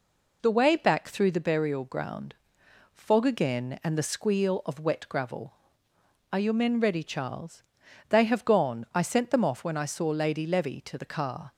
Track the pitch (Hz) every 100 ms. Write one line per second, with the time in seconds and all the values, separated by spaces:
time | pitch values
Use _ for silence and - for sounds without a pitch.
0 | _ _ _ _ 233 214 269 330 202 156
1 | - - 196 170 160 156 156 139 127 -
2 | 151 - 69 - _ _ _ - _ _
3 | - 220 262 233 147 123 123 135 170 156
4 | 147 - 214 196 190 190 - 139 156 -
5 | - 143 127 139 135 _ _ _ _ _
6 | _ _ _ 190 208 220 240 240 220 170
7 | 151 151 127 127 165 - _ _ - -
8 | _ 214 226 233 - 208 139 117 - 175
9 | 170 240 240 262 175 120 175 156 147 -
10 | 160 156 156 156 160 185 147 135 - 139
11 | - - 139 120 -